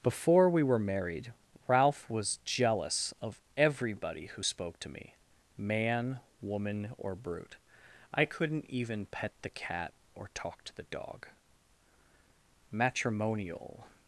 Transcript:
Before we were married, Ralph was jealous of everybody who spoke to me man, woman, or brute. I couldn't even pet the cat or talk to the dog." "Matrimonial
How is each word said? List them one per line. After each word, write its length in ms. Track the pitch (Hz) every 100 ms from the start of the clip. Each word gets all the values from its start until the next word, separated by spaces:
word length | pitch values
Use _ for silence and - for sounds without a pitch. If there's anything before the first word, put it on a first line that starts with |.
Before 460 | 127 - - 175 185
we 140 | 170
were 160 | 139 120
married, 520 | 101 98 87 82 120 - _ - -
Ralph 420 | 127 143 - -
was 300 | 113 101 -
jealous 680 | - - 120 107 73 - - -
of 140 | 113 - _
everybody 760 | - 151 135 120 101 82 78 90
who 80 | -
spoke 380 | 95 - 87 -
to 100 | -
me 260 | 69 - _ _ _ _ -
man, 640 | 101 107 113 120 123 131 _ _
woman, 500 | 104 101 101 104 104 -
or 200 | 98 92
brute. 400 | 87 85 82 - _ - - - -
I 100 | -
couldn't 400 | 151 - 160 156 -
even 400 | 127 117 107 98
pet 220 | - 107 _
the 80 | -
cat 420 | - - 87 85 _ _
or 140 | - 104
talk 300 | - 90 -
to 140 | - -
the 60 |
dog." 440 | - - - - - _ _ _ _ _ _ _ _ _ _ _ _ _ _
"Matrimonial 1160 | 107 127 - 123 107 107 110 92 - - - - -